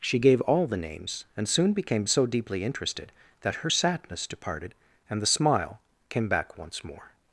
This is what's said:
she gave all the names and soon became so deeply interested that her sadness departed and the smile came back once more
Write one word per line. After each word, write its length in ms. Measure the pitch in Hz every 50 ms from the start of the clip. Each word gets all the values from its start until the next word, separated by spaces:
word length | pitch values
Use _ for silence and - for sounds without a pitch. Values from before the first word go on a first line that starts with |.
| -
she 140 | - -
gave 240 | 123 123 139 131 117
all 240 | - - 143 175 175
the 160 | 123 110 92
names 440 | 82 80 78 82 90 - - - - _ _
and 100 | - 107
soon 260 | - - - 175 202 208
became 340 | 208 - - 123 107 104
so 180 | 101 - 143 131
deeply 380 | 123 120 120 110 - 98 92 95
interested 480 | 117 - - - - - - - - _ _ - _ _ _
that 200 | - 101 - -
her 80 | -
sadness 600 | 165 - - - 175 180 160 - - 87 - -
departed 460 | - - - - - 82 76 - - - _ _ _ _ _ _ _
and 120 | 107 107
the 120 | 104 107 -
smile 480 | - 151 151 139 98 82 73 - - _ _ _ _ _ _
came 200 | - 123 113 101
back 280 | 95 82 78 - -
once 280 | 85 80 80 - - -
more 260 | 73 71 90 - - _ _ _ _